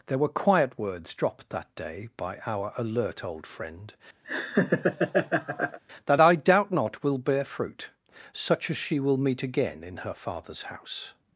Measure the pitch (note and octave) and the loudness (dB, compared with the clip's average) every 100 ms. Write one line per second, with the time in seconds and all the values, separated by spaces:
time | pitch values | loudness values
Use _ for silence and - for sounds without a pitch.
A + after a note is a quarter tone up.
0 | - C3+ D3 - - F#3 C3 - G#2 F2+ | -4 0 0 2 6 6 4 0 -4 -4
1 | D#2+ - D3 - - - - - D#2+ E2 | -10 -2 -2 -2 -8 -8 -8 -10 -8 -8
2 | A2+ - F2+ G2 - G#2 G2+ - A2+ A2+ | -12 -8 -8 -6 -6 -4 -4 -4 -2 0
3 | G2+ - G2 D#2+ - - E2 E2 G#2+ - | -2 -4 -8 -8 -12 -12 -10 -10 -16 -18
4 | - _ - - - - - E3 F#3 - | -20 _ -8 -8 0 2 2 2 2 0
5 | E3+ F#3+ - - - - - - _ - | 2 2 2 -4 -4 -6 -6 -8 _ -10
6 | - C#3+ D#3+ E3+ D#3 F#3+ G#3 F3 G#2+ - | 2 8 8 8 6 4 4 0 0 -2
7 | C#3+ C3+ C3+ C#3 C3+ - G2+ - - _ | -2 0 0 0 -2 -6 -6 -6 -18 _
8 | _ - - - - E3+ - D3+ - D3 | _ -20 -16 -8 0 2 2 -4 -2 0
9 | C#3 C3+ C3+ B2+ C3+ B2+ G#2+ D2+ E2+ E2+ | 2 4 2 0 -2 0 0 -4 -12 -8
10 | G#2+ - - E2+ - - - - - - | -8 -8 -8 -8 -10 -12 -12 -14 -12 -12
11 | - _ _ | -12 _ _